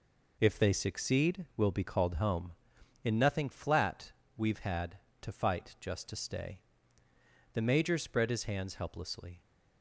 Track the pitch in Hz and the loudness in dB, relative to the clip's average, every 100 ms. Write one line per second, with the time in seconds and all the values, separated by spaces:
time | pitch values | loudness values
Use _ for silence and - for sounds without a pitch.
0 | _ _ _ _ 110 - 104 95 104 - | _ _ _ _ 2 6 4 4 -2 -4
1 | - 131 160 180 170 - 104 95 92 104 | 0 2 2 0 -10 2 2 2 -2 0
2 | 90 82 107 87 87 - _ _ - _ | 0 2 0 0 -4 -14 _ _ -20 _
3 | 120 110 139 - 139 - - 151 98 - | 0 4 4 2 -4 -6 2 2 2 -4
4 | - - _ - 110 104 104 85 85 92 | -18 -20 _ -2 -2 0 -2 -2 -4 -10
5 | _ _ - - 110 90 - - - 90 | _ _ -12 -2 0 0 -6 -12 -8 -8
6 | - - - 92 87 92 _ _ _ _ | -8 -10 -8 -8 -8 -12 _ _ _ _
7 | _ _ _ _ _ 117 113 143 165 165 | _ _ _ _ _ -2 2 2 2 -2
8 | - 123 113 120 - 98 95 - 87 - | -2 0 0 -2 -4 -4 -6 -6 -8 -8
9 | 87 - 90 87 _ _ _ _ | -10 -10 -12 -16 _ _ _ _